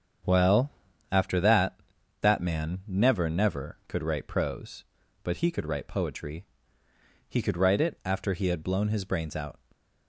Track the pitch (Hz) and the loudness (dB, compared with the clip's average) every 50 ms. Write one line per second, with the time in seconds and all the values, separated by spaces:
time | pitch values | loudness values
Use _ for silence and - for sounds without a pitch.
0 | _ _ _ _ _ 92 92 92 90 92 101 113 135 143 _ _ _ _ _ _ | _ _ _ _ _ 2 4 4 6 6 6 4 2 0 _ _ _ _ _ _
1 | _ _ 98 95 92 - - 90 85 104 113 98 92 - _ _ _ _ _ _ | _ _ 0 0 0 2 -2 2 4 4 4 4 2 0 _ _ _ _ _ _
2 | _ _ _ _ - 107 107 - 85 87 82 78 78 80 87 92 98 104 92 95 | _ _ _ _ 2 2 2 2 0 -2 -2 -2 -2 -4 -4 -6 -6 -4 0 2
3 | 110 131 120 92 85 80 82 90 107 101 80 71 69 78 - _ _ - - 90 | 2 2 2 2 0 0 0 2 0 0 0 -2 -8 -8 -12 _ _ -8 -6 -4
4 | 73 80 78 73 - - - 95 80 71 64 53 - - - - - _ _ _ | -2 -2 -2 -4 -4 -4 -2 -2 -2 -2 -4 -6 -10 -14 -16 -18 -20 _ _ _
5 | _ _ _ _ _ 87 87 - - 175 - - 78 78 76 71 - - - 101 | _ _ _ _ _ -4 -2 0 -2 -2 -2 -2 -4 -2 -4 -4 -6 -4 -4 -2
6 | 90 76 69 - - 73 78 85 - _ _ _ _ _ _ _ _ _ _ _ | -2 -2 -4 -8 -8 -8 -8 -8 -12 _ _ _ _ _ _ _ _ _ _ _
7 | _ _ _ _ _ _ - 123 107 110 87 85 95 92 98 107 156 170 - _ | _ _ _ _ _ _ -4 -2 -2 -2 0 2 4 4 4 2 0 -2 -4 _
8 | _ 95 95 - - 101 92 82 95 90 87 82 80 92 92 98 104 107 110 104 | _ -4 -4 -2 -2 -4 -2 0 0 0 0 -2 -2 -2 -2 0 0 0 -2 -2
9 | 92 - 95 85 80 78 - 78 76 71 - _ _ _ _ _ _ _ _ _ | -2 -2 -4 -4 -4 -4 -6 -6 -8 -8 -10 _ _ _ _ _ _ _ _ _
10 | _ | _